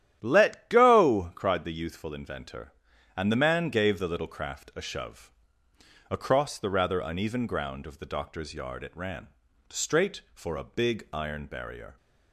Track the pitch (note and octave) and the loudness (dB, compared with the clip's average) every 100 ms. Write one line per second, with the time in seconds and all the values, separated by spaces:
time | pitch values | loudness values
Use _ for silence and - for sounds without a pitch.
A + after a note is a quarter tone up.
0 | _ _ A2 F3+ G#3 - _ A#3 B3 A#3 | _ _ 4 6 6 2 _ 6 10 10
1 | D#3+ G#2+ F2 - G2+ F2 E2 E2 E2+ - | 8 4 0 -2 0 0 -2 -6 -6 -8
2 | D#2+ D2 C#2+ C2+ B1+ A#1+ A1+ _ _ _ | -10 -10 -10 -12 -12 -14 -16 _ _ _
3 | _ - G2 A2+ D3+ E3+ E3 A2 G#2 F#2+ | _ -2 0 2 2 2 0 2 2 2
4 | F2+ E2+ D#2+ - C#2+ C2+ - - - D2 | -2 -4 -6 -8 -8 -10 -14 -12 -10 -8
5 | A#1+ A1 - _ _ _ _ _ - - | -10 -14 -20 _ _ _ _ _ -20 -20
6 | _ G2 - C3 C#3+ - G#2 F#2+ F2+ F#2 | _ -8 2 2 2 -6 -2 0 0 0
7 | B1+ E2+ G#2+ B2 A2+ F2 C#2 C2+ D2 - | -4 -4 -4 -4 -4 -4 -6 -10 -14 -14
8 | D2 D2 C#2+ E2+ D2 D2+ B1+ B1+ C#2 D#2 | -8 -6 -6 -10 -10 -10 -10 -10 -12 -10
9 | F#2 D#2+ - _ _ _ _ - - D3+ | -8 -8 -14 _ _ _ _ -6 0 2
10 | G3 - _ - - D2+ B1 - A#2+ A2+ | 0 -6 _ -12 -6 -6 -6 -2 0 -2
11 | - D2+ D2+ D2+ C#2+ C2 A#1+ A#1+ A1 - | -6 -8 -6 -8 -10 -10 -10 -12 -16 -20
12 | _ _ _ | _ _ _